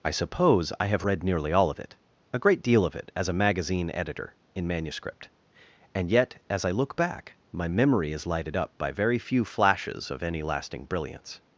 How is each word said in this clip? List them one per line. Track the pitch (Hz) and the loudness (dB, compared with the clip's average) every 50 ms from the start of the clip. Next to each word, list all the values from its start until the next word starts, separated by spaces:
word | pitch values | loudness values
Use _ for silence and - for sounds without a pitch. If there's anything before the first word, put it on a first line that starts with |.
| - | -2
I | 78 | -4
suppose | 76 - 90 - - - 180 170 123 92 82 - - - | -2 -2 -4 -4 0 2 4 6 6 4 4 -2 -4 -4
I | 101 | 0
have | 101 104 92 | 0 0 0
read | 98 101 98 85 90 | 2 0 0 0 0
nearly | 92 90 82 73 76 | 0 0 0 0 2
all | 82 95 95 78 | 4 4 4 4
of | 69 - | 2 -6
it, | - - - _ _ _ _ _ _ _ | -12 -16 -18 _ _ _ _ _ _ _
a | - 123 | -6 2
great | - 202 190 131 | 4 4 4 4
deal | - 120 117 110 92 | 4 4 6 6 6
of | 80 - | 4 -2
it, | - - - _ | -6 -12 -8 _
as | - 95 92 | -4 -2 -2
a | |
magazine | 87 90 104 104 95 90 82 80 92 90 85 82 | 0 2 2 2 2 0 -2 -2 -2 -2 -2 -2
editor, | - - 107 82 - - - - _ _ _ _ _ | -4 -6 -6 -6 -6 -10 -10 -12 _ _ _ _ _
in | 98 87 | -6 -4
manuscript, | 87 87 82 80 76 - - - - - _ - - _ _ _ _ _ - - _ _ _ _ _ | -2 -2 -2 -4 -6 -8 -8 -10 -12 -12 _ -20 -20 _ _ _ _ _ -20 -20 _ _ _ _ _
and | _ 98 87 85 | _ -4 -2 2
yet, | 104 120 131 - - - _ _ | 4 2 2 2 -6 -20 _ _
as | 101 98 - | -4 -2 0
I | 92 | 0
look | 90 110 139 139 - | 0 0 -2 -2 -2
back, | - 170 175 - - - - - _ _ _ | -4 -4 -4 -4 -12 -16 -20 -20 _ _ _
my | - 85 85 | -8 -6 -4
memory | 85 85 104 131 143 131 101 80 73 | -2 2 2 4 4 4 2 0 -2
is | 78 76 - | -4 -6 -4
lighted | 87 85 82 78 78 76 | -4 -4 -2 -4 -4 -4
up | 92 82 - _ _ | -4 -4 -4 _ _
by | 76 71 | -6 -6
very | 69 101 101 113 120 117 | -2 0 0 0 0 -2
few | - - 127 127 107 | -2 0 0 0 0
flashes | - - - 104 98 95 - - - - - - - | 0 0 4 4 4 4 2 -2 -8 -8 -8 -8 -8
of | 69 65 | -8 -6
any | 87 85 82 80 76 | -4 -4 -4 -4 -4
lasting | 78 76 71 - - - 62 67 | -4 -4 -4 -6 -8 -12 -12 -6
brilliance. | - 92 87 76 62 - - _ - - - _ _ _ | -6 -4 -4 -4 -6 -10 -14 _ -16 -18 -18 _ _ _